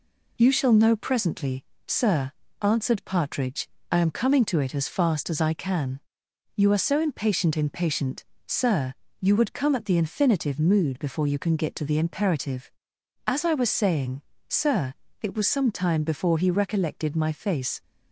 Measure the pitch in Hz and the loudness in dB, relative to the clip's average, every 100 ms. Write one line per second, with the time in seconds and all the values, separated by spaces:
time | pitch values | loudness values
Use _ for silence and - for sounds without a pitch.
0 | _ _ _ _ 240 269 262 214 220 226 | _ _ _ _ 4 4 4 6 6 2
1 | - 254 170 - 139 131 _ - - - | 0 0 0 -2 -4 -4 _ -20 -8 -2
2 | 220 160 135 _ - _ 202 226 - 226 | 0 0 -2 _ -20 _ 0 0 0 -2
3 | - 185 147 - 131 - - - - 175 | 0 0 0 -2 -4 -6 -14 -16 -2 2
4 | 170 - 262 277 233 160 135 143 - - | 2 0 2 2 2 0 0 -4 -4 0
5 | 170 156 - 160 160 165 185 180 131 135 | 0 0 -4 -2 -2 -2 -4 -2 -2 -6
6 | _ _ _ _ _ - 202 202 - 294 | _ _ _ _ _ 0 2 2 0 0
7 | 320 - 214 190 165 156 151 - 170 - | 0 -2 -2 0 0 0 -2 -2 -2 -2
8 | 131 - - - - - 247 180 131 - | -4 -6 -16 -20 -8 -2 0 0 -2 -8
9 | - _ 185 208 226 - 294 269 - 175 | -20 _ 0 2 0 0 0 0 0 0
10 | 160 - 285 190 147 139 160 202 147 127 | 0 0 2 2 0 0 2 2 0 -2
11 | 143 - 147 143 170 160 156 - 143 151 | -6 -2 -2 0 0 0 -2 -4 -2 0
12 | 165 - 202 160 139 131 - _ _ _ | -2 -2 -2 0 -4 -6 -10 _ _ _
13 | _ _ - 277 339 294 240 - 202 156 | _ _ -4 -2 -2 0 -2 0 0 0
14 | 127 135 _ - _ - 302 233 131 - | -2 -6 _ -20 _ -2 0 0 -2 -8
15 | - - 190 208 202 - 269 - 180 160 | -20 -8 -6 -2 -2 0 0 0 0 2
16 | 151 156 180 165 185 180 196 202 170 - | 0 0 0 2 2 0 0 -2 -2 -2
17 | 151 160 156 156 214 151 127 - _ _ | -4 0 -2 -2 -4 -4 -4 -10 _ _
18 | _ | _